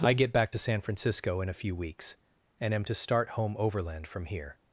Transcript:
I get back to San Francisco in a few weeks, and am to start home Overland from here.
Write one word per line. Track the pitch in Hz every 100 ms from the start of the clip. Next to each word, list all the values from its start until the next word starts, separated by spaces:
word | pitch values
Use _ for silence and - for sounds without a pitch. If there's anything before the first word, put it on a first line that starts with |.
I | 123
get | 127 127
back | 117 110
to | 110
San | - 107
Francisco | - 98 - - - 90
in | 95
a |
few | 92 101
weeks, | 87 85 - - - _ _ _ _
and | 113
am | 107
to | 101
start | 113 - 117 120
home | - 107 101
Overland | 110 101 82 80 78
from | 98
here. | 82 95 71 - _